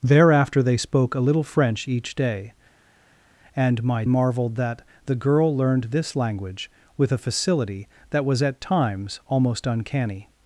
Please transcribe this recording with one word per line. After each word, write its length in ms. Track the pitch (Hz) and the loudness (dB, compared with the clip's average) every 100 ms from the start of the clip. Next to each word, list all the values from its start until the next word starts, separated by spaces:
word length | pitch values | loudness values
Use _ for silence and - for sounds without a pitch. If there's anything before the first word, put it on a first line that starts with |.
Thereafter 600 | 123 143 170 147 139 139 | 6 6 6 6 2 2
they 140 | 127 | 2
spoke 400 | 120 - - - | 0 0 0 0
a 60 | 135 | 0
little 220 | 127 156 | 2 2
French 460 | 147 - 127 107 - | 0 2 2 0 -4
each 260 | 120 - | -6 -6
day, 380 | - 127 104 104 _ _ _ _ _ _ _ _ _ _ - | -4 -4 -4 -10 _ _ _ _ _ _ _ _ _ _ -2
and 260 | 131 117 | 0 2
My 200 | 120 117 | 0 0
Marveled 520 | 117 127 127 123 120 113 | 0 2 2 0 -4 -2
that 240 | 120 117 - _ | -4 -6 -14 _
the 100 | - | -6
girl 400 | 127 135 147 160 | -2 2 2 2
learned 300 | 135 131 131 | 2 2 0
this 300 | 117 143 156 | 0 -4 -4
language 540 | 139 117 101 95 95 - _ _ - | -4 -4 -4 -8 -12 -14 _ _ -2
with 160 | 139 | -2
a 40 | 131 | 0
facility 720 | - - - 170 107 98 101 _ _ | -4 -4 -2 -2 -2 -8 -14 _ _
that 160 | 147 | -2
was 160 | 135 127 | 0 0
at 180 | 139 131 | 0 -4
times 640 | - 185 120 95 98 - _ | -2 0 0 -2 -10 -12 _
almost 360 | 135 127 113 | 2 2 0
uncanny. 640 | 131 113 - 139 117 95 - _ | -2 -4 -2 -4 -4 -6 -16 _